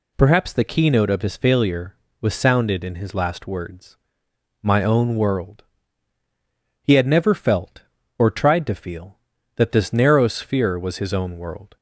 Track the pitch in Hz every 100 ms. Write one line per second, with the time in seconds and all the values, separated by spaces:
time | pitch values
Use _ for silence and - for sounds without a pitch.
0 | _ - 139 175 - - 113 - 160 123
1 | 101 98 101 - 127 127 104 87 90 _
2 | _ _ 110 - 131 127 113 92 92 87
3 | 98 92 90 87 - 92 87 90 - _
4 | _ _ _ _ _ _ 104 101 101 113
5 | 120 113 104 95 92 107 _ _ _ _
6 | _ _ _ _ _ _ _ _ - 139
7 | 127 160 214 202 - 95 95 - _ _
8 | _ - 113 - 143 170 147 87 92 85
9 | 95 _ _ _ _ - 113 117 95 117
10 | 131 147 117 - - 135 110 90 92 -
11 | 98 98 92 87 85 80 - _